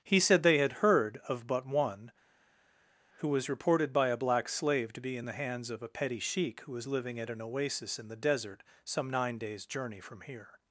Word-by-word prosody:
He 195 -3 +6
said 185 -2 +7
they 170 -3 +9
had 140 -1 +3
heard 200 - +4
of 120 -3 -5
but 130 0 -2
one, 120 -6 -1 1.1
who 155 - -3
was 135 -1 0
reported 155 0 +2
by 135 -2 +4
a 120 - 0
black 120 -2 +1
slave 135 -7 0
to - - -11
be 130 -1 -5
in 120 - -8
the 120 - -6
hands 125 -2 -5
of 115 0 -8
a 115 - -8
petty 125 -4 -4
sheik 180 - -2
who 140 - -13
was 120 0 -7
living 125 -3 -4
at 115 +1 -6
an 115 -1 -8
oasis 120 -2 -3
in 115 -2 -13
the 115 - -11
desert 115 -6 -1 0.2
some 140 -4 -3
nine 125 -2 -1
days' 105 -4 -8
journey 125 -8 -7
from - - -16
here. - - -14
125 Hz, 220 wpm, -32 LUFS, 115-140 Hz, 1.1 s, they